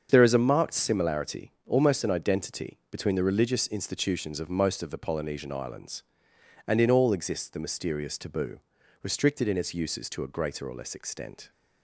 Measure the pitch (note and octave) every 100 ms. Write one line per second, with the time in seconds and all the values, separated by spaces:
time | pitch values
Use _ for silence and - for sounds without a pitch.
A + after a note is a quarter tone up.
0 | _ B2+ A#2+ A#2 B2+ C#3 - - - G#2
1 | E2+ D2+ D2 - - _ - B2+ D3 C3
2 | A2+ F2+ F#2 G2 - - - _ _ -
3 | G#2 F#2+ F#2 G2+ A#2+ B2 - G#2 - F#2
4 | - F2 D#2+ D2 D#2+ F#2 G2 - D#2+ D2
5 | - D#2 D2+ D2+ C#2+ C#2 B1+ G#1+ G1+ -
6 | _ _ _ _ - - - A2 A#2 B2+
7 | B2+ F#2+ - D#2+ - E2 D#2 - F2+ D2+
8 | D2 - D#2+ D#2+ C2 G#1 _ _ _ _
9 | F#2+ - C#3+ - G#2 F#2 F2 E2+ D#2 -
10 | - - C2+ D2+ D#2 - C2+ B1 - -
11 | - - G#1+ - - _ _ _